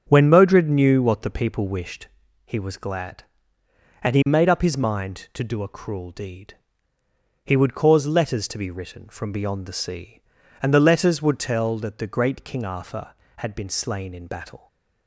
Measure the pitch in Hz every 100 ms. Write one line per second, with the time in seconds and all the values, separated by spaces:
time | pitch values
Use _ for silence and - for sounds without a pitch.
0 | _ 143 147 170 190 185 156 143 135 131
1 | 120 104 107 - 117 110 98 95 85 -
2 | - _ _ _ _ 113 95 - 101 95
3 | 90 - _ _ _ _ _ _ _ _
4 | 127 135 139 151 170 175 175 135 117 104
5 | 95 92 - - 117 110 98 - - 98
6 | 90 87 98 90 104 - _ _ _ _
7 | _ _ _ _ - 135 135 - 156 160
8 | 143 165 151 117 - 107 95 87 87 92
9 | 92 - 110 101 101 98 95 - - 90
10 | - _ _ _ _ _ 135 147 151 165
11 | 180 151 151 139 - 113 113 113 107 -
12 | 107 - 123 - - 131 104 90 85 107
13 | - _ _ - 113 101 98 - - 98
14 | 95 90 87 92 - - _ _ _ _